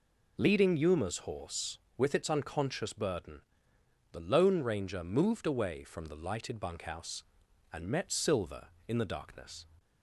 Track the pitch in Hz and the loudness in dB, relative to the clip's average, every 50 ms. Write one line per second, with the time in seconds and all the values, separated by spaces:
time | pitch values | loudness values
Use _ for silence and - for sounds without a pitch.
0 | _ _ _ _ _ _ _ - 110 170 208 196 202 185 180 139 147 175 185 160 | _ _ _ _ _ _ _ 4 4 6 6 8 6 6 6 4 6 6 6 4
1 | 107 87 - - - - 78 71 69 - - - - - - - _ _ _ - | 4 0 -2 -6 -6 -8 -8 -8 -8 -8 -6 -6 -6 -6 -8 -12 _ _ _ 2
2 | 123 143 - 175 - - 156 147 131 - - 151 139 131 - - 113 104 - - | 2 2 2 0 0 0 -2 -2 -2 -2 -2 0 0 0 -2 -4 -6 -6 -4 -4
3 | 110 95 90 85 - - 76 69 _ _ _ _ _ _ _ _ _ _ _ _ | -2 -2 -2 -4 -6 -10 -16 -16 _ _ _ _ _ _ _ _ _ _ _ _
4 | _ _ - 85 82 87 120 156 180 196 196 175 131 117 107 101 98 90 95 92 | _ _ -14 -12 -2 2 4 6 6 6 4 4 2 0 0 -2 -2 -4 -4 -6
5 | 85 87 98 131 180 220 233 - - 170 143 120 104 90 78 69 71 - - - | -4 0 2 4 4 4 2 0 -2 -2 0 0 0 0 -2 -6 -10 -10 -10 -10
6 | 80 76 73 78 82 90 107 117 - - 120 107 98 87 85 82 - 82 80 82 | -8 -8 -10 -8 -6 -4 -4 -4 -6 -8 -6 -6 -6 -6 -6 -6 -8 -8 -8 -8
7 | - - - - - _ _ _ _ _ _ _ _ _ - 80 82 92 127 170 | -8 -10 -12 -12 -14 _ _ _ _ _ _ _ _ _ -10 -8 -4 -2 -2 -2
8 | - - - - - - 156 117 92 71 69 62 - - - _ _ - 117 120 | -2 -2 -4 0 2 4 4 4 2 -2 -8 -14 -14 -18 -20 _ _ -2 0 0
9 | 113 80 87 76 73 - - - 65 - - - - - - - _ _ _ _ | 0 0 -4 -6 -8 -12 -16 -16 -16 -14 -16 -16 -16 -18 -20 -20 _ _ _ _